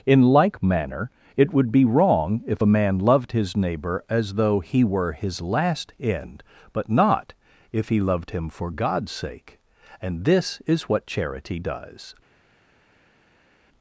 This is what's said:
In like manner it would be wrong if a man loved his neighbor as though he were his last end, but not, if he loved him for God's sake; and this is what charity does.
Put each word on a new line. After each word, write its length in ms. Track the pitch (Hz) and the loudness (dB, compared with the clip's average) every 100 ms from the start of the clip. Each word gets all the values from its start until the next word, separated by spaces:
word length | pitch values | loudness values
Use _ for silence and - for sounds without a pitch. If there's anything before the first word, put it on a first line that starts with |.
In 180 | - 135 | 6 6
like 400 | 127 139 190 - | 8 6 4 0
manner 480 | 92 87 71 69 120 _ _ - | 0 0 -4 -10 -12 _ _ 0
it 160 | 143 | 2
would 180 | 139 123 | 4 2
be 140 | 135 | 4
wrong 580 | 127 123 190 95 78 110 | 4 4 2 2 0 -4
if 180 | - 104 | -4 0
a 60 | 104 | 2
man 320 | 104 104 95 | 4 2 0
loved 340 | 104 135 123 | 2 2 0
his 220 | 117 95 | -4 -2
neighbor 480 | 104 92 82 87 90 - | -2 -2 -4 -6 -6 -4
as 260 | 113 104 | -4 -4
though 260 | 101 107 104 | -2 0 0
he 220 | - 127 | 0 0
were 300 | 117 95 87 | 2 0 -2
his 280 | 80 98 87 | -4 -8 -6
last 520 | 87 120 175 160 - _ | -4 -2 -2 -4 -10 _
end, 420 | 120 85 - - - - - | -4 -4 -8 -18 -20 -20 -10
but 160 | 110 107 | -8 0
not, 440 | 113 208 - - - _ _ _ | 2 2 0 -4 -20 _ _ _
if 180 | 110 - | -6 0
he 120 | 110 | 0
loved 300 | 95 87 85 | 0 -2 -4
him 180 | 90 82 | -6 -8
for 220 | - 87 | -8 -10
God's 420 | 87 123 180 214 | -4 -4 -4 -6
sake; 480 | - 76 64 - _ _ _ - - | -10 -10 -12 -20 _ _ _ -20 -10
and 220 | 92 85 | -8 -4
this 380 | 101 185 - - | 2 2 0 -10
is 180 | - 165 | -4 -4
what 240 | - 107 - | 0 -2 -2
charity 520 | - 76 67 - 87 | -6 -6 -8 -8 -8
does. 580 | 82 64 - - - - _ _ _ _ _ _ _ _ _ _ _ _ _ _ _ _ | -6 -10 -14 -20 -20 -20 _ _ _ _ _ _ _ _ _ _ _ _ _ _ _ _